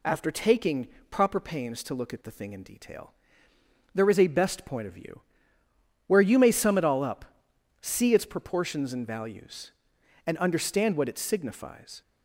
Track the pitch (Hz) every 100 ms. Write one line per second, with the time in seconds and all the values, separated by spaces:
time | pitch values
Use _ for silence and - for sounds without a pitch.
0 | 156 160 156 - 208 233 170 139 120 -
1 | _ - 196 196 - 160 120 117 - 131
2 | 120 120 - - 101 98 92 - - 78
3 | - _ _ _ _ _ _ _ _ 180
4 | 196 196 185 147 185 - - 123 104 87
5 | - - _ _ _ _ _ _ _ _
6 | - 190 196 262 247 - 214 196 160 135
7 | 139 104 - _ _ _ _ _ - -
8 | 240 208 - 175 - 180 175 151 135 123
9 | 113 113 113 95 - - - _ _ _
10 | _ _ - 165 180 165 - 196 220 156
11 | 131 - - 214 135 - - - - -
12 | _ _